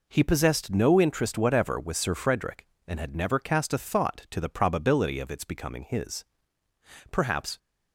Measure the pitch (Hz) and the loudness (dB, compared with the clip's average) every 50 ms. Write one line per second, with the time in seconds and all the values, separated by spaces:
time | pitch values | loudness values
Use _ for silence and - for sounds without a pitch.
0 | _ _ - 151 143 - 170 143 160 160 151 - - - 95 95 110 139 175 190 | _ _ 2 2 4 4 4 4 4 2 2 2 -4 0 2 4 6 6 6 6
1 | 180 156 - - 120 110 - 113 110 120 135 123 104 - 62 60 - 82 78 - | 4 4 2 -2 -4 -4 0 2 2 4 4 2 2 0 -2 -6 -4 -6 -4 -2
2 | - 98 87 - - 135 127 110 - - - - _ _ _ _ _ - 90 80 | -2 -2 -2 0 2 0 0 0 -2 -8 -10 -12 _ _ _ _ _ -8 -6 -6
3 | 82 67 69 82 87 101 135 135 _ - 156 156 151 - - 131 - - - 208 | -6 -6 -4 -4 -2 0 0 -2 _ 0 0 0 0 -2 -4 -4 -4 -2 0 0
4 | 156 - - - - _ - - 82 80 _ - 104 90 82 82 76 131 147 143 | 0 0 -4 -8 -18 _ -6 -6 -6 -6 _ 0 0 2 2 0 2 2 2 2
5 | 101 73 67 67 67 64 71 69 - - - - - 71 62 64 - - - 107 | 2 0 -2 -4 -6 -8 -10 -12 -10 -12 -10 -10 -8 -10 -10 -10 -8 -6 -6 -6
6 | 67 - - - - _ _ _ _ _ _ _ _ _ _ _ _ - - - | -6 -6 -10 -14 -14 _ _ _ _ _ _ _ _ _ _ _ _ -20 -20 -20
7 | - - - - 156 127 82 73 - - - _ _ _ _ _ _ _ | -18 -4 -2 -2 0 0 -2 -4 -4 -8 -14 _ _ _ _ _ _ _